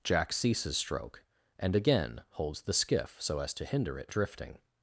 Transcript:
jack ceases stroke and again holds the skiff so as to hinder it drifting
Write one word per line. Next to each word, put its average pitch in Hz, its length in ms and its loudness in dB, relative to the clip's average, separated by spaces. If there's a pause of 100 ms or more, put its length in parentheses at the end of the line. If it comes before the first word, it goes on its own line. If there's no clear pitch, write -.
jack 82 300 2
ceases - 440 0
stroke - 480 -4 (340)
and 92 180 2
again 98 460 4 (100)
holds 78 300 -4
the 98 120 -2
skiff - 460 0
so 73 200 -2
as 69 160 -4
to - 100 -6
hinder 87 340 -2
it - 120 -12
drifting - 500 -4 (240)